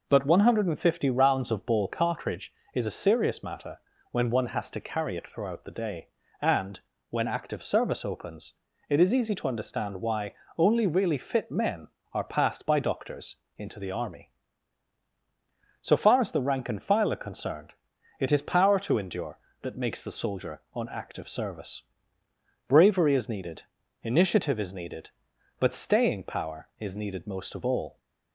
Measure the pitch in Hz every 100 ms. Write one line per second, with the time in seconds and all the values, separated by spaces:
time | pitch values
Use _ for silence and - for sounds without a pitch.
0 | _ 139 139 185 220 220 185 147 175 -
1 | 139 123 135 135 127 104 - 110 98 -
2 | 170 165 117 87 - _ _ 127 110 -
3 | 196 240 160 - 90 82 - 80 _ _
4 | _ 123 120 123 123 123 - 107 - 160
5 | 143 87 - - 98 87 - 87 113 87
6 | - _ _ _ 151 135 98 101 _ _
7 | _ 117 113 110 - 101 - 214 226 127
8 | 107 92 85 80 - _ _ _ _ 147
9 | 185 254 220 202 143 113 - 120 101 95
10 | 113 107 104 - - - 180 233 208 160
11 | 190 143 - 226 - 156 214 85 82 _
12 | _ 107 - - 135 - - 147 120 90
13 | - 71 - - _ - 101 - 98 98
14 | 117 73 - _ _ _ _ _ _ _
15 | _ _ _ _ _ _ _ _ - 147
16 | 208 254 233 151 131 135 - 104 - 214
17 | 190 113 104 104 98 76 78 _ _ _
18 | _ _ 135 143 - 180 196 202 - 120
19 | 95 90 80 - _ _ 131 113 120 -
20 | - - 107 98 87 76 _ 123 117 117
21 | - - - - 107 82 - - _ _
22 | _ _ _ _ _ _ _ 139 196 190
23 | 151 139 113 104 90 80 - _ _ _
24 | 113 131 185 220 - 110 95 95 85 82
25 | - _ _ _ _ _ 127 - - 220
26 | 233 101 - 98 80 78 - _ 104 98
27 | 104 90 101 95 - 120 123 120 76 _
28 | _ _ _